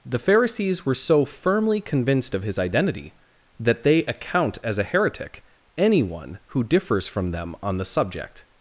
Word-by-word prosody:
The 125 - -3
Pharisees 200 - +2
were 135 -1 +1
so 145 +3 +3
firmly 210 +7 0
convinced 135 - 0
of 95 - -3
his 100 -3 -4
identity, 90 -1 -1 0.4
that 115 0 +1
they 150 +3 +5
account - - -2
as - - -3
a - - +3
heretic - - -2 0.3
anyone 105 - +1
who 130 - -2
differs 170 - +1
from 90 -4 -4
them 85 -1 -7
on 100 -2 -3
the 95 - -4
subject. 95 -2 -4
130 Hz, 160 wpm, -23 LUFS, -, 0.4 s, they